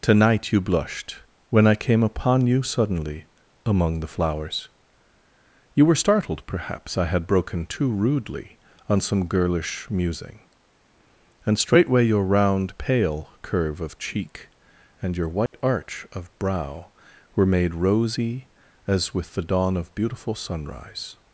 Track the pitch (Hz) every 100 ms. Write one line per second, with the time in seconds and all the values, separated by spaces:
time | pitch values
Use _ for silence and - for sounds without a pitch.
0 | - 107 110 110 - 104 92 87 - -
1 | - - - _ _ 113 107 104 - 113
2 | 110 - 127 131 123 127 127 - 104 87
3 | 76 76 - _ _ _ - 98 85 82
4 | 78 - 80 78 76 - - _ _ _
5 | _ _ _ _ _ _ _ - 156 160
6 | - 214 - 80 - 87 - - - -
7 | 82 90 85 95 - 87 82 - 135 104
8 | 113 143 101 71 - - _ _ - 101
9 | - 101 87 95 90 87 - - - 98
10 | 87 80 - - _ _ _ _ _ _
11 | _ _ _ _ - 107 - 165 175 127
12 | 117 104 95 101 101 95 95 - - 127
13 | 90 76 73 _ - 95 80 80 80 -
14 | - 107 - - - _ _ _ _ _
15 | 92 87 82 87 117 - - 117 - -
16 | - 95 87 _ 98 92 71 76 85 _
17 | - - _ - 95 92 90 82 92 107
18 | 117 117 117 123 - _ _ _ - 95
19 | - 92 - - 82 92 92 92 82 -
20 | 113 117 - 107 - 82 73 62 - -
21 | - - _